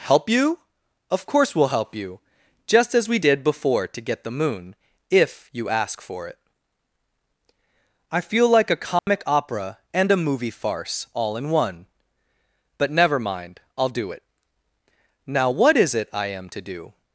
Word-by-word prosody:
"Help - - +3
you? 270 +9 +3 0.5
Of - - -2
course 285 -6 +2
we'll 140 -4 +3
help 110 - -4
you, 95 -4 -10 0.4
just 240 +2 +4
as 235 -2 +3
we 230 0 +1
did 140 -8 +3
before 150 -3 0
to 120 - -11
get 115 - -5
the 120 +5 -8
moon, 100 - -4 0.3
if - - +3
you 115 -3 -6
ask 110 0 -2
for - - -10
it. - - -17 1.7
I 175 - +1
feel 225 +7 +3
like 225 -5 +5
a 170 - 0
comic 200 +3 0
opera 145 -10 -2
and 190 +3 +3
a 185 -4 +2
movie 130 -7 -3
farce - - -5
all 110 -2 -3
in 145 +6 -6
one; 100 - -1 0.9
but 145 +1 0
never 165 -4 +4
mind. 90 -5 -7 0.2
I'll 130 -1 -1
do - - -5
it. - - -13 1.0
Now, 135 -2 +1
what 285 - +5
is 135 -8 +4
it 110 - -2
I 105 -1 -3
am 95 -2 -9
to - - -10
do?" 90 -4 -12
140 Hz, 170 wpm, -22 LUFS, 110-180 Hz, 1.7 s, like